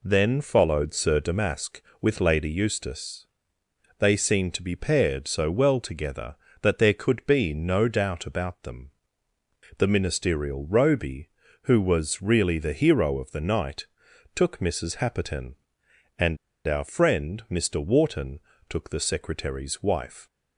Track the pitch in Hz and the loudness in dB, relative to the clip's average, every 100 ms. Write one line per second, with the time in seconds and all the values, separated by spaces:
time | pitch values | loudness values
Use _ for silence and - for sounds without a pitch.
0 | 95 98 104 135 - 110 82 76 76 - | 4 4 4 0 2 4 4 4 0 -2
1 | - 76 80 90 101 69 - - _ _ | 2 2 0 -2 -2 -4 -10 -14 _ _
2 | 110 - 90 80 76 80 107 - - 65 | -2 2 2 2 0 -2 -2 -2 -8 -10
3 | - - _ _ _ _ _ _ _ _ | -14 -16 _ _ _ _ _ _ _ _
4 | 104 101 - 101 90 - 90 87 - 151 | 2 2 2 2 0 -4 -6 -6 0 2
5 | 87 67 69 - 78 95 139 131 - 78 | 2 0 -6 -2 -2 2 2 2 -4 -8
6 | 76 65 57 - _ _ 104 - 107 101 | -8 -8 -12 -14 _ _ 0 4 4 4
7 | - 117 - 143 90 76 85 95 117 110 | 0 0 2 2 2 -2 0 0 2 0
8 | 101 85 - 90 90 - - 62 65 _ | -2 -4 -6 -6 -6 -8 -14 -14 -18 _
9 | _ _ _ _ _ _ - - 98 101 | _ _ _ _ _ _ -20 -2 2 2
10 | 92 - 95 78 73 69 73 107 147 139 | 0 -2 0 0 -2 -6 0 2 4 2
11 | 69 65 80 _ _ _ - 120 92 85 | -4 -10 -16 _ _ _ 2 2 4 2
12 | 78 - 95 113 92 80 76 71 156 143 | 0 -6 2 2 4 0 -2 2 4 4
13 | 76 69 65 73 82 110 69 - - _ | 2 -2 -6 -6 -2 -2 -2 -10 -16 _
14 | _ _ _ - 175 - 90 - 85 - | _ _ _ -2 -2 0 -2 -2 -8 -4
15 | 123 - - 69 64 - _ _ _ _ | -4 -4 -6 -8 -10 -16 _ _ _ _
16 | _ - 85 80 _ _ - 73 73 - | _ -2 0 0 _ _ -4 -2 -4 2
17 | 170 92 73 107 - 87 - 82 78 131 | 2 2 -2 -8 -6 -4 -2 -4 2 2
18 | 156 - 67 71 _ _ _ 82 - 76 | 2 -4 -8 -12 _ _ _ -8 -6 -6
19 | - 78 - 80 71 67 69 - 101 85 | -4 -4 -6 -6 -6 -6 -8 -4 -2 -2
20 | 62 - - _ _ | -4 -16 -20 _ _